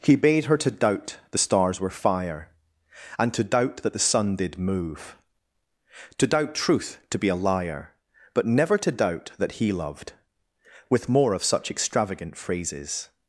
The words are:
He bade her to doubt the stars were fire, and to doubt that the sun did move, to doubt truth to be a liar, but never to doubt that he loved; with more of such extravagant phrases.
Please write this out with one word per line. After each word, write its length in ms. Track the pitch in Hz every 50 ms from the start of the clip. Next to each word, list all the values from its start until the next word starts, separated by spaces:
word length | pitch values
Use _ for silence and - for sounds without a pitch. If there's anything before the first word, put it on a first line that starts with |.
| -
He 120 | - 139
bade 300 | 139 - 151 156 156 143
her 120 | 131 151
to 140 | 147 - 135
doubt 460 | 107 - 120 107 101 98 - - - - _ _
the 80 | -
stars 440 | - - - 104 98 92 92 92 -
were 100 | 95 92
fire, 600 | - - - 107 92 92 92 87 78 76 78 _ _ _ _ _ _ _ _ _ - - - - -
and 160 | - 113 120 -
to 100 | - 110
doubt 340 | 98 - 123 123 135 135
that 180 | - - -
the 60 | - 104
sun 360 | - - - 117 104 101 95
did 240 | 92 95 87 - 92
move, 580 | 92 95 95 92 85 80 76 - - - - _ _ _ _ _ _ _ _ _ _ _ _ _ _ _ - - - - _
to 100 | - 143
doubt 280 | 113 156 151 151 151 -
truth 440 | - - - 165 - - - - - _ _
to 80 | - 98
be 100 | 104 98
a 80 | 90
liar, 580 | 90 95 98 92 92 90 85 76 71 71 - _ _ _ _ _ _ - _
but 120 | _ 123 -
never 320 | 117 117 131 160 170 208
to 140 | 202 - 175
doubt 400 | 135 - 113 92 85 - - - - -
that 140 | 98 78
he 180 | - - 113 104
loved; 420 | 98 87 78 73 73 - - - - _ _ _ _ _ _ _ _ _ _ - - - _ _
with 180 | 127 117 - -
more 240 | 123 139 143 117
of 120 | 95 87 -
such 260 | - - - - -
extravagant 680 | 104 - - - - 120 110 95 95 - 82 82 -
phrases. 720 | - - - 92 87 87 78 76 71 71 - - - - _ _ _ _